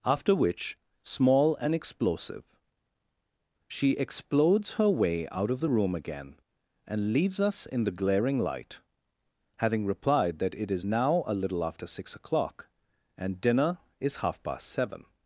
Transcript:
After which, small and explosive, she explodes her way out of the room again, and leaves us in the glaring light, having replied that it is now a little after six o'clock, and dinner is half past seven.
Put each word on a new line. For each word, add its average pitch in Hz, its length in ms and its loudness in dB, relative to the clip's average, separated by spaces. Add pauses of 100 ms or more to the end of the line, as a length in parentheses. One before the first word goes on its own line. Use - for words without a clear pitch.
After 143 300 4
which, 120 460 0 (240)
small 135 540 4
and 160 180 -2
explosive, - 800 -2 (1080)
she - 240 0
explodes 156 840 0
her 214 160 4
way 87 420 2
out 101 200 -2
of 131 100 -2
the 160 100 -2
room 104 240 2
again, 71 440 -8 (500)
and 107 260 -2
leaves 190 280 0
us 202 260 -2
in 120 160 -2
the 101 80 2
glaring 98 480 0
light, 69 400 -6 (760)
having 110 280 0
replied 98 540 0
that 95 160 -2
it 98 160 -6
is 92 160 -2
now 123 400 0
a 107 80 -4
little 92 320 -2
after 82 220 -6
six - 280 -8
o'clock, - 540 -4 (480)
and 92 240 -4
dinner 135 380 2 (200)
is - 180 -2
half - 260 -4
past - 260 -6
seven. - 380 -4 (180)